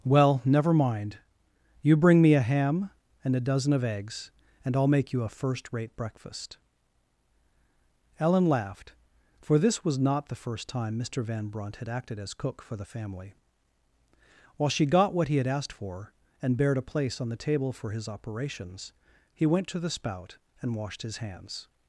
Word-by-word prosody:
"Well 140 0 +6
never 150 +5 +5
mind; 110 -9 +1 0.7
you 155 +2 +8
bring 170 +1 +8
me 155 -1 +9
a 145 - +6
ham 140 - +1 0.3
and 130 -1 +1
a 125 - 0
dozen 135 +2 +1
of 140 -3 +2
eggs, 110 -1 -6 0.3
and 130 -1 -1
I'll 135 0 +3
make 140 -2 +3
you 125 - 0
a 110 - -4
first 130 +3 -5
rate 115 -1 -7
breakfast." 115 -3 -10 1.6
Ellen 175 +2 +4
laughed, 105 -9 -2 0.5
for 150 0 +4
this 225 +2 +2
was 150 -6 0
not 140 +2 +1
the 125 - -7
first 115 -2 -8
time 115 -3 -5
Mister 120 +2 -4
Van 110 -2 -6
Brunt 105 0 -9
had 120 - -11
acted 125 -1 -7
as 100 +1 -9
cook 130 +1 -7
for 120 - -10
the 100 -2 -10
family. 100 -4 -11 1.2
While 145 -1 +1
she 155 +4 +3
got 185 +6 +5
what 170 -3 +1
he 145 0 +1
had 130 -2 +1
asked 140 +1 -3
for, 95 +1 -12 0.3
and 125 -2 +1
bared 140 0 +2
a 130 - -6
place 140 -6 -2
on 125 - -4
the 115 - -5
table 135 -1 -2
for 110 - -9
his 110 +1 -7
operations, 105 - -9 0.4
he 160 - 0
went 170 +2 +2
to 180 - -5
the 175 0 -4
spout 95 -9 -8 0.2
and 120 -3 -3
washed 105 -3 -8
his 110 -3 -8
hands. 100 -7 -11
130 Hz, 185 wpm, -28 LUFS, 110-145 Hz, 1.6 s, me